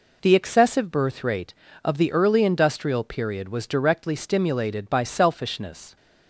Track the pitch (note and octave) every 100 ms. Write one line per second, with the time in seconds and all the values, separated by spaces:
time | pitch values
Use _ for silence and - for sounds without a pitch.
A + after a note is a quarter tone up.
0 | _ _ F#3+ F#3 - A#3 A#3+ - G3+ D3+
1 | C3+ - B2+ G2+ F2 _ - - - C#3+
2 | E3+ E3+ G3+ A3 G3+ E3+ D3+ - D3 B2
3 | A2+ - A2 G2 F#2+ A#2 - C#3 C#3+ E3
4 | E3 D3+ - G3 F3+ B2+ A2 G#2 G2+ B2+
5 | A#2+ - E3+ - A#2+ - F#2+ D#2+ - _
6 | _ _